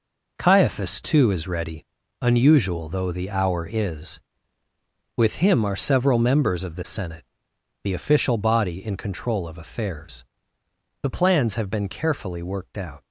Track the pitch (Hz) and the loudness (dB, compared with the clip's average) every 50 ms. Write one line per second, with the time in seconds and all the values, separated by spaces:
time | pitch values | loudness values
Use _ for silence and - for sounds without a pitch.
0 | _ _ _ _ _ _ _ - - 180 190 202 156 104 - - 98 - - - | _ _ _ _ _ _ _ 0 4 4 6 6 4 4 0 -2 -2 -2 -2 -2
1 | - - - 151 131 107 95 85 78 90 87 82 82 82 80 76 _ _ _ _ | -2 2 4 4 4 4 2 0 -2 -4 -4 -4 -4 -6 -8 -10 _ _ _ _
2 | _ _ _ _ 123 120 120 120 123 147 160 143 95 92 87 82 80 78 90 95 | _ _ _ _ 0 2 4 6 6 6 6 6 4 2 -2 -4 -4 -4 -4 -2
3 | 92 92 85 90 90 98 101 95 95 95 90 85 85 85 110 110 107 92 82 76 | -2 -2 -2 -4 -6 -2 0 0 0 2 0 -2 -4 -4 -2 -2 -2 -2 -4 -6
4 | 80 - - - _ _ _ _ _ _ _ _ _ _ _ _ _ _ _ _ | -10 -12 -12 -12 _ _ _ _ _ _ _ _ _ _ _ _ _ _ _ _
5 | _ _ _ - 117 110 - - 170 202 185 123 107 101 98 - - - 139 131 | _ _ _ 0 0 0 2 2 2 4 4 4 2 0 0 -2 2 2 2 2
6 | 123 139 127 117 117 120 135 147 139 104 92 85 92 87 82 92 90 - - - | 4 2 2 4 4 4 2 2 2 2 0 -2 -4 -6 -6 -6 -4 -4 -4 -4
7 | 95 85 80 - _ _ _ _ _ _ _ _ _ _ _ _ _ 98 92 90 | -4 -6 -8 -12 _ _ _ _ _ _ _ _ _ _ _ _ _ -4 -4 -4
8 | - - 151 147 - - 120 110 101 113 113 113 107 92 85 92 - 110 98 - | 2 2 2 2 4 0 0 0 2 2 2 2 0 -2 -4 -6 -6 -6 -6 -4
9 | - 101 92 - - 123 113 98 85 82 80 82 80 - - - 110 98 85 73 | -4 -6 -6 -4 -4 -2 -2 -2 -4 -6 -8 -12 -14 -10 -6 -4 -4 -4 -4 -6
10 | - - - - - _ _ _ _ _ _ _ _ _ _ _ _ _ _ _ | -10 -14 -16 -16 -16 _ _ _ _ _ _ _ _ _ _ _ _ _ _ _
11 | - 131 - - 180 185 185 156 123 110 - - 107 95 104 104 101 95 - - | -6 -6 -2 0 2 2 4 2 2 0 0 -2 -4 -2 -2 -2 -4 -4 -4 -4
12 | - 160 143 - - 95 87 87 87 90 98 98 - _ - 104 92 80 69 - | -2 -2 -2 -2 -4 -6 -6 -6 -4 -4 -6 -6 -6 _ -10 -8 -8 -8 -10 -16
13 | _ _ | _ _